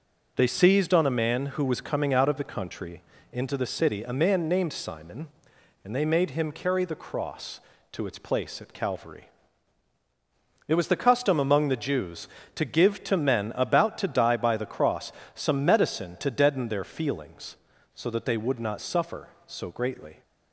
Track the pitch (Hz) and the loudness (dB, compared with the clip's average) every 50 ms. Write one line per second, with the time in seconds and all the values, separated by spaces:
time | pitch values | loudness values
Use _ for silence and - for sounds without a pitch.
0 | _ _ _ _ _ _ _ - 131 120 - - 180 185 196 202 180 - 185 165 | _ _ _ _ _ _ _ 0 0 2 4 6 6 6 8 6 4 4 4 4
1 | 156 139 127 120 113 113 120 127 139 139 - - 143 131 127 - - - - 143 | 4 4 2 2 2 2 2 0 -2 -4 -2 -2 0 0 0 -2 -2 -2 -2 0
2 | 147 143 135 127 135 143 143 143 139 - - - 95 87 - - 95 85 87 85 | 2 2 4 4 4 2 0 -2 -6 -6 -4 -6 -6 -6 -8 -10 -10 -10 -10 -14
3 | _ _ - - _ _ - 123 135 127 139 131 127 - - - 165 147 110 101 | _ _ -20 -20 _ _ -4 -4 -2 -2 -2 -2 -2 -4 0 0 0 0 0 -2
4 | 110 120 123 135 160 196 202 180 165 156 180 190 185 156 - - - - 82 78 | -4 -4 0 2 2 2 2 0 0 0 0 0 0 -2 -4 -6 -8 -8 -10 -10
5 | 80 85 90 127 160 147 _ _ _ _ _ _ _ _ _ _ _ 98 110 135 | -12 -12 -10 -10 -12 -12 _ _ _ _ _ _ _ _ _ _ _ -6 -2 -2
6 | 151 156 160 170 185 156 131 160 160 151 143 - - 180 185 185 185 165 160 - | 0 2 2 2 2 0 -2 -4 -4 -4 -6 -4 -2 0 0 0 -2 -4 -6 -10
7 | - - - 120 95 78 67 - - - - - _ - - _ _ _ - - | -8 -8 -6 -4 -4 -6 -8 -10 -14 -14 -14 -16 _ -20 -20 _ _ _ -8 -6
8 | 110 95 - - - - 139 113 90 - - - 104 - - - 117 101 95 90 | -6 -6 -6 -10 -4 -2 -2 -2 -2 -4 -10 -14 -16 -16 -6 -4 -2 -2 -2 -4
9 | - 85 80 80 - - _ _ _ _ _ _ _ _ _ _ _ _ _ _ | -10 -16 -18 -18 -20 -20 _ _ _ _ _ _ _ _ _ _ _ _ _ _
10 | _ _ _ _ _ _ _ _ _ _ _ _ _ - 160 170 160 - - - | _ _ _ _ _ _ _ _ _ _ _ _ _ 0 0 0 2 0 -2 4
11 | - 247 247 240 - 214 175 151 139 139 143 147 151 143 135 117 104 131 143 131 | 4 4 4 4 2 2 2 2 4 4 4 4 4 2 0 -2 -2 -2 -2 -2
12 | 98 87 85 - - - - - - - _ - 156 117 - 156 175 208 202 - | -2 -4 -8 -12 -14 -16 -18 -20 -20 -18 _ -6 -6 0 4 6 6 6 4 0
13 | - - 196 175 147 139 123 107 101 107 - - 127 113 143 143 190 220 - - | -2 -2 0 2 2 2 2 2 2 -2 0 -2 0 4 4 4 4 4 0 -4
14 | - 170 127 127 117 117 120 113 117 117 113 104 107 - - - 147 123 90 85 | -6 0 2 2 4 4 2 2 2 0 0 0 -4 -8 -2 0 0 0 0 -2
15 | - - - - - - _ - - - 143 139 139 156 202 208 180 - - - | -8 -12 -16 -18 -20 -20 _ -4 -2 0 0 2 4 4 4 4 4 0 -2 -8
16 | 98 87 87 - - 143 120 - 143 147 143 131 123 110 107 98 92 - - - | -10 -10 -10 -4 -4 -4 2 4 4 4 4 2 -4 -2 -2 -4 -4 -6 -8 -4
17 | 160 147 107 82 76 73 76 - - - - _ _ _ _ _ _ _ _ - | -4 -4 -4 -4 -8 -14 -16 -16 -16 -16 -18 _ _ _ _ _ _ _ _ -8
18 | - 123 110 117 - 135 117 110 110 123 135 117 117 110 104 - - - - 175 | -6 -4 -4 -2 -2 -2 -2 0 0 -2 -2 -2 -4 -4 -4 -6 -8 -2 -2 -2
19 | 165 - - 76 - - - _ _ - - - 107 87 - - 123 131 127 - | -2 -2 -8 -12 -12 -14 -20 _ _ -16 -10 -10 -10 -10 -4 -4 -4 -4 -4 -6
20 | - 78 78 - _ _ _ _ _ _ | -14 -18 -18 -20 _ _ _ _ _ _